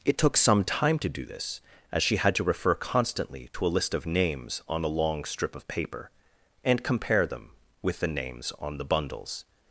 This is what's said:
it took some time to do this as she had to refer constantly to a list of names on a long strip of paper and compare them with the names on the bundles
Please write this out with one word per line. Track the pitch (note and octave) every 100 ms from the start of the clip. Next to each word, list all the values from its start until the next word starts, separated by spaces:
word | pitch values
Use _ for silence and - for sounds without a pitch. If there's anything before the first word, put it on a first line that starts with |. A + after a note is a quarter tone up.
it | - C#3
took | D3 -
some | - G#2
time | F#2 - C#3+ D#3+
to | E2
do | B1 A#1+
this | G#1+ - - _ - _
as | E2+
she | - G2
had | G2 E2+
to |
refer | F2 E2 F#2+
constantly | E2+ - B2+ A#2 - - C2+ B1
to | -
a | F2+
list | F2+ -
of | D#2+
names | D#2 F2 F2 C#2 A#1 - -
on | D#2+
a | D#2+
long | D#2 D#2+ D#2
strip | C#2+ - D2+
of | C2+ -
paper | - - B1 - _ _ _ _ _
and | C3 B2
compare | - A#2+ - G#2+
them | E2 B1 G#1+ - _ _
with | F#2 -
the | E2+
names | D2 B1+ A#1+ - -
on | D2 D2
the |
bundles | C#2 - C#2 G#1+ G1+ - - _ _